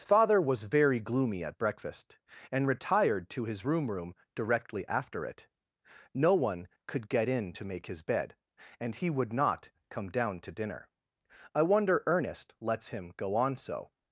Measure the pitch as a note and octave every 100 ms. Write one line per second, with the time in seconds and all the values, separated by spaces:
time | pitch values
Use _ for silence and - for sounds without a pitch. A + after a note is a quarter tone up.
0 | - G3+ A3 G#3 C#3 B2 G#2 D3 D3 B2
1 | G#2+ B2+ B2+ F#2 D#2+ - A2 - D2+ -
2 | - - _ - - C3 C3+ C3 - G3+
3 | F3 G2+ F2 - A2+ G#2 B2+ E3 C3+ F#2+
4 | F2 - _ - A2 A#2 - G#2 - A#2+
5 | - F#2+ C2 - - _ _ _ _ -
6 | - C3 D#3+ F#3+ A#2+ F2+ F2 _ - C3
7 | G#2+ A#2+ A2+ B2+ F#2+ F2 G2 F2+ - F2+
8 | - A2 C#2 - _ _ - - A#2+ A2+
9 | F3+ C#3 A#2 A#2 C#3 E2 - _ _ -
10 | F#2+ B2 A#2 F2+ - F2 G#2+ E2+ - _
11 | _ _ _ - - D3+ E3 G#3 G3 F3
12 | - F3 G#2+ D#2+ - _ A2+ A2 - A2
13 | F2 - G2 G#2+ C3 B2+ - B1+ F#2 _
14 | _